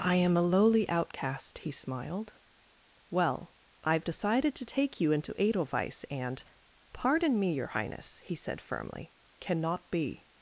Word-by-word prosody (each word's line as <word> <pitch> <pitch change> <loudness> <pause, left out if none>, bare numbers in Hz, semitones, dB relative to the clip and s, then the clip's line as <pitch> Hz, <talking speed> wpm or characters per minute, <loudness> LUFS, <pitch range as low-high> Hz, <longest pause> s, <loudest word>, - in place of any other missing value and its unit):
"I 180 0 +4
am 180 -1 +5
a 175 - +5
lowly 205 +5 +6
outcast," 135 -5 -2
he 160 - -6
smiled. 150 - -6 0.8
"Well, - - +1 0.3
I've 160 0 +3
decided 225 - +1
to 250 - -2
take 275 +3 0
you 160 -4 +4
into 150 0 -1
Edelweiss 195 - +1
and" 130 -2 -4 0.5
"Pardon 275 -1 +3
me, 185 -4 +2
your 135 -4 -3
highness," - - -4
he - - -6
said - - -5
firmly, - - -8 0.3
"cannot 165 0 -2
be. 160 -6 -3
175 Hz, 145 wpm, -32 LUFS, 155-215 Hz, 0.8 s, lowly